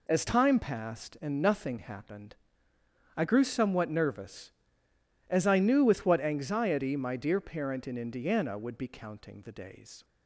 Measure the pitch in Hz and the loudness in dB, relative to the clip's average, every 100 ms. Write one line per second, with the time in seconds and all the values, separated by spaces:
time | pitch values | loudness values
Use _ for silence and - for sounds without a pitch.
0 | - 160 - 233 277 262 - 117 113 113 | 0 0 4 4 6 4 0 -6 -6 -10
1 | - - 151 143 185 208 147 117 104 98 | -14 -8 -4 2 2 2 -4 -8 -10 -14
2 | - 104 104 - _ _ _ _ _ _ | -12 -16 -16 -20 _ _ _ _ _ _
3 | _ - 165 247 269 - 208 180 170 156 | _ -4 4 4 4 2 0 2 0 2
4 | 156 101 98 - - _ _ _ _ _ | 0 -2 -14 -16 -20 _ _ _ _ _
5 | _ _ _ 185 196 190 196 277 262 196 | _ _ _ 0 4 4 6 6 6 4
6 | 185 165 151 147 135 214 220 147 135 143 | 4 2 2 -2 -2 -2 0 0 0 -2
7 | 127 127 143 190 - 165 139 131 131 123 | -2 -2 0 -2 -2 -6 -4 -6 -6 -6
8 | 117 123 139 226 139 104 117 113 131 - | -6 -6 -2 -2 -2 -6 -8 -8 -10 -10
9 | 107 107 - 101 98 104 95 - - - | -14 -14 -16 -16 -14 -14 -14 -16 -20 -20
10 | _ _ | _ _